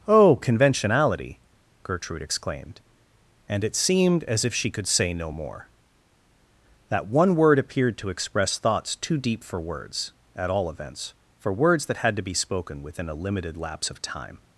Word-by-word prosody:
Oh, 210 -2 +9
conventionality!' 135 +2 +2 0.4
Gertrude - - -7
exclaimed, - - -6 0.7
and 100 0 -3
it 110 - -2
seemed 180 -3 +4
as 110 -4 0
if 125 - 0
she - - -1
could 105 -4 -7
say 90 -1 +3
no 85 -2 -7
more. 75 0 -11 1.2
That 95 - -3
one 170 - +5
word 155 -3 +7
appeared 125 -5 0
to 100 - -7
express 90 - -1
thoughts - - 0
too 165 - -2
deep 120 -5 -3
for 95 - -8
words, 85 +1 -7 0.2
at 90 0 -4
all 95 -2 -1
events, 75 -5 -10 0.2
for - - -4
words 160 - +3
that - - -3
had 115 -2 +1
to 105 - -4
be 95 -1 -7
spoken 85 -4 -3
within 80 +4 -10
a 75 - -7
limited 90 -1 -6
lapse 80 -1 -5
of - - -16
time. - - -9
100 Hz, 170 wpm, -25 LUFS, 85-140 Hz, 1.2 s, Oh